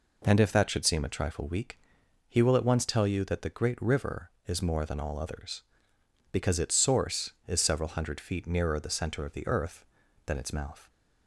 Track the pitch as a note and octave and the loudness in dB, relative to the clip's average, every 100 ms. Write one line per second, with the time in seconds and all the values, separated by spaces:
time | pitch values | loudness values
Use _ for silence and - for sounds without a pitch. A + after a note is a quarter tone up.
0 | _ _ - G#2 G#2+ G#2+ G2 - - D#2+ | _ _ 2 4 6 4 4 2 2 0
1 | C#2 - D2 - D2 F2+ - - _ _ | -2 -4 -4 -4 -6 -6 -6 -16 _ _
2 | _ _ _ A#2 A#2+ B2+ A#2 B2 - A#2 | _ _ _ 4 6 4 4 2 2 2
3 | G2+ G2 F#2+ F2+ - - A#2 A#2+ G#2 C#3 | 2 0 -2 -4 -4 -2 -2 0 0 0
4 | - - - _ - F2 F2 D#2+ D2+ C#2+ | 0 -8 -12 _ -6 -2 0 0 -2 -4
5 | D2 D2 D#2 - - - _ _ _ _ | -4 -6 -8 -10 -12 -14 _ _ _ _
6 | _ _ _ F#2+ - E2+ D#2 - - B2+ | _ _ _ -2 0 0 2 2 4 4
7 | - - - _ - F2 - D#2 D#2+ - | 2 -4 -8 _ -4 0 2 0 -2 -4
8 | D2+ D2 - F2 E2 F2 E2+ D2+ - - | -4 -6 -6 -6 -2 0 0 -2 -4 -4
9 | D#2+ - D2 - - A#2+ D2+ - _ _ | -4 -4 -8 -6 -2 -2 -2 -10 _ _
10 | _ _ - C#2+ - D2+ C#2 - - _ | _ _ -6 -6 -4 -6 -8 -12 -20 _
11 | _ _ | _ _